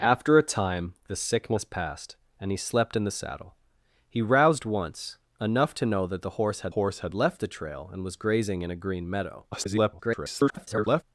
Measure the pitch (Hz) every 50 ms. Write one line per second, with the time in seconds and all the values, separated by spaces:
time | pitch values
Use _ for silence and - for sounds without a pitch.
0 | - 117 127 - - - 151 156 151 - - 113 98 92 90 90 90 90 - _
1 | _ - 98 - - - 117 113 - - 117 104 - _ - 95 85 78 71 -
2 | - - - _ _ _ _ _ 98 98 98 92 - - - 120 117 - - 113
3 | 104 101 - - - - - - - - - _ _ _ _ _ _ _ _ _
4 | _ _ _ 120 113 104 127 139 151 160 160 123 - 110 107 101 87 80 - -
5 | - - - _ _ _ _ _ 110 107 113 127 143 - - - 131 113 104 98
6 | 95 90 98 90 - 95 - - 110 104 101 - - 92 - 110 101 98 95 -
7 | - 90 92 101 135 175 - - 113 92 - - 82 76 73 71 78 95 95 95
8 | 92 95 90 _ - 110 110 113 113 101 95 90 87 85 90 87 90 95 95 90
9 | 87 87 95 101 95 80 - - - _ - - - 101 98 113 107 107 - -
10 | - 117 113 - 73 - - - 139 139 - - - - - 110 107 107 147 170
11 | _ _